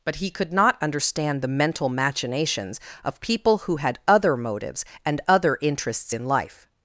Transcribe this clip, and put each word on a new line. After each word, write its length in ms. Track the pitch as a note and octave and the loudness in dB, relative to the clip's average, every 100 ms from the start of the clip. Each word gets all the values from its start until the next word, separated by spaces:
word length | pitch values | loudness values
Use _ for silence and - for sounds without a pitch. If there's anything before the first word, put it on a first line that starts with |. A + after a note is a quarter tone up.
But 120 | - | -4
he 160 | D#3 F#3+ | -4 -6
could 220 | - F3 | -4 -2
not 260 | F3+ A3 - | 4 2 2
understand 640 | D3+ D3 - - D3+ C#3 | -2 -2 -2 -2 -2 0
the 60 | C3 | -2
mental 400 | C3+ D3+ D#3 C3+ | 2 0 2 -2
machinations 920 | B2+ C#3 C3+ B2 C3 D#3 - F#2+ G#2+ - - | 0 -2 -2 -4 -2 -2 -4 -6 -12 -16 -8
of 160 | - - | -8 -8
people 380 | - A3+ A3+ G#3+ | -4 0 2 2
who 200 | - D#3 | 0 -2
had 200 | C#3 A#2+ - | -2 0 4
other 300 | G#3 G3 B2+ | 6 6 0
motives 480 | A#2 G#2 - - - - | -2 -4 -6 -8 -10 -6
and 180 | D3+ D3 - | -2 -2 4
other 300 | F#3 E3+ C3 | 4 4 0
interests 540 | D3 C#3+ B2 A2+ - | -2 -2 -4 -6 -6
in 140 | A2+ B2+ | -6 0
life. 420 | C3+ E2 - _ _ | -2 -2 -14 _ _